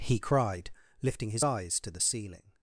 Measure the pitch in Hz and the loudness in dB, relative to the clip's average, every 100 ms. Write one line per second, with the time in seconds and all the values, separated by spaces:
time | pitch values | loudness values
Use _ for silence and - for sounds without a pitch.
0 | 120 117 - 139 113 92 - - - - | 2 2 4 4 4 -2 -8 -16 -20 -4
1 | 127 - 107 113 143 117 90 - 110 87 | -4 -2 -4 0 2 0 -2 -4 -4 -2
2 | - 120 101 87 _ _ | 0 0 -8 -14 _ _